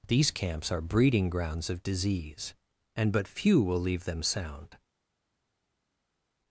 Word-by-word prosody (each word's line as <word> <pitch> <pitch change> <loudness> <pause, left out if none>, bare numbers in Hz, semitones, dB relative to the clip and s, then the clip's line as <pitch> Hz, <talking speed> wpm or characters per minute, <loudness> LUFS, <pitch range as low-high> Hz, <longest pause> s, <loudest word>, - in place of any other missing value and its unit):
These 135 +4 +4
camps 85 -3 -4
are 90 -3 -2
breeding 105 +2 +3
grounds 85 -2 -4
of 90 0 -6
disease, 95 -5 -4 0.4
and 110 -1 +1
but 100 -2 0
few 200 - +4
will 90 -3 0
leave 90 0 -3
them 80 -3 -6
sound. 80 -6 -3
90 Hz, 130 wpm, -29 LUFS, 85-105 Hz, 0.4 s, These